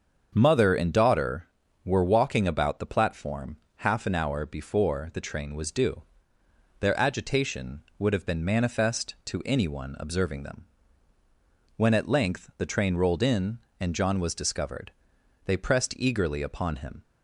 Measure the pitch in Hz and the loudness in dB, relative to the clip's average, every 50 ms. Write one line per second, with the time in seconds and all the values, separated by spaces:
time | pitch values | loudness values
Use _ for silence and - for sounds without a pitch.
0 | _ _ _ _ _ _ - 104 120 151 165 123 107 95 92 - 85 85 80 110 | _ _ _ _ _ _ 2 4 6 6 8 6 6 6 6 4 2 2 4 4
1 | 110 127 113 80 69 62 65 85 - _ _ _ _ _ _ _ _ 95 92 95 | 6 6 4 2 0 -2 -4 -6 -10 _ _ _ _ _ _ _ _ 2 2 4
2 | 90 87 104 113 127 135 - 120 101 87 78 76 73 73 - _ - - - 117 | 4 6 4 4 4 2 2 0 2 2 2 2 0 0 -2 _ -8 -4 0 0
3 | 110 98 - - - 73 71 71 67 62 73 - _ _ _ _ - 107 107 117 | 0 0 -2 -6 -8 -8 -8 -6 -8 -12 -14 -16 _ _ _ _ 0 0 0 0
4 | - 104 92 82 78 73 71 73 76 76 - 76 - - - 104 104 85 71 69 | -2 -2 -2 0 0 -2 -2 -4 -6 -6 -8 -12 -10 -2 0 2 2 2 0 -4
5 | 76 82 - 95 - - - 80 73 71 73 76 78 - _ 127 131 92 - - | -8 -8 -10 -10 -8 -6 -8 -6 -6 -6 -8 -8 -8 -6 _ 0 0 0 -2 -6
6 | - _ _ _ _ _ _ _ _ _ _ _ _ _ _ _ - 101 - - | -16 _ _ _ _ _ _ _ _ _ _ _ _ _ _ _ 0 0 2 2
7 | 120 143 - - - - 139 135 139 - - 65 64 64 69 76 _ _ _ _ | 0 0 -2 -4 -6 -2 -2 -2 -2 -2 -6 -8 -10 -10 -12 -12 _ _ _ _
8 | 98 104 101 92 - - 85 80 80 92 107 117 120 117 - - 110 113 117 - | 0 0 0 0 -2 -2 -2 -2 0 0 0 2 0 0 0 0 0 0 0 -4
9 | - - - _ _ - - 90 - - 131 139 98 78 71 69 65 69 69 - | -8 -10 -12 _ _ -8 -8 -6 -4 -2 0 0 0 -2 -4 -6 -8 -10 -10 -10
10 | - 76 82 92 92 78 73 69 71 - - - 85 _ _ _ _ _ _ _ | -8 -4 -2 -2 -2 -2 -4 -10 -10 -12 -14 -16 -20 _ _ _ _ _ _ _
11 | _ _ _ _ _ _ _ _ _ _ _ _ _ _ _ - 113 113 110 107 | _ _ _ _ _ _ _ _ _ _ _ _ _ _ _ 2 2 4 4 2
12 | - 82 120 147 117 92 87 - - - _ - 92 - - - 101 95 90 85 | 2 2 2 2 2 0 -2 -6 -10 -20 _ -6 -6 -2 0 0 0 2 2 2
13 | 92 90 87 78 117 139 123 98 90 101 113 117 _ _ _ _ 95 85 80 - | 2 2 2 2 2 2 2 0 0 -4 -6 -8 _ _ _ _ -4 -4 0 0
14 | 95 92 98 95 87 82 - - 73 - - - 78 69 64 - - - _ _ | 0 0 2 0 0 -2 -4 -4 -6 -4 -2 -4 -4 -4 -6 -12 -12 -14 _ _
15 | _ _ _ _ _ _ _ _ _ - 95 92 - - 135 127 - - - - | _ _ _ _ _ _ _ _ _ -2 -2 -2 2 2 2 2 2 -2 -4 -2
16 | - 131 120 110 90 78 73 73 71 71 - - 92 85 76 69 73 67 - - | -2 0 2 0 0 0 0 -4 -4 -6 -4 -4 -2 -2 -2 -4 -8 -12 -12 -16
17 | - _ _ _ | -20 _ _ _